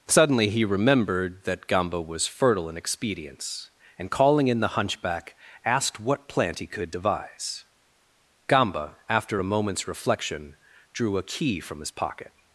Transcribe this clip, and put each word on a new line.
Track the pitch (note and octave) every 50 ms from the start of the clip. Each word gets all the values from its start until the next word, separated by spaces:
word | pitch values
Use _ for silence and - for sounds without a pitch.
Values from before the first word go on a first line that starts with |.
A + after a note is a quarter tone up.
| _
Suddenly | - - F3 D#3+ D3 C#3 A#2 G#2+ G#2
he | G2+ A#2 A2+
remembered | G2 G2 F#2+ G#2 C3 C#3+ C3 G#2+ - F#2 F#2 F#2 F#2 F2 F#2 _
that | F#2+ F#2 - -
Gamba | - G2+ F#2 F2+ F2 F2 F2
was | E2 D#2+ E2 D#2+ -
fertile | - - - C3+ B2+ A2 F#2 E2 E2
in | E2
expedients, | E2+ - - - _ - A2 F#2 D#2+ D2+ C#2 C2 - - - - - - - _ _ - - _
and | - F#2 F#2
calling | - - C3+ C#3 D3 D3+ C#3
in | B2+ A#2+ A#2
the | G#2+ G2
hunchback, | - - G#2 G2 - - - F2+ E2+ E2 - - - _ - - - - -
asked | A#2 B2 C#3 - - - -
what | G#2+ A#2+ C#3+ - -
plant | - - C#3+ A2 F2 D2+ -
he | -
could | - - - F2+ E2
devise. | - F#2 F2+ G#2 F#2 D2 - - - - - - - - - _ _ _ _ _ _ _ _ _ _ _ _ _ _ _ _
Gamba, | - C#3 C3 B2+ G2+ E2+ D#2 D2+ D2+ - _ _ -
after | A2+ A2+ - - A2 G2
a | F#2
moment's | F#2+ G#2+ G#2+ G#2 G#2 F#2 - - -
reflection, | E2+ - - C3 A2 - - - E2 D2+ D2+ D2 D#2 _ _ _ - - _ _
drew | - - A#2+ G#2+ G2 F#2+
a |
key | F2+ - - - E3+ C#3 G2+ D#2+
from | - - D#2+ D2+
his | D2+ -
pocket. | _ - F2+ D2+ - - - - _ _ _ _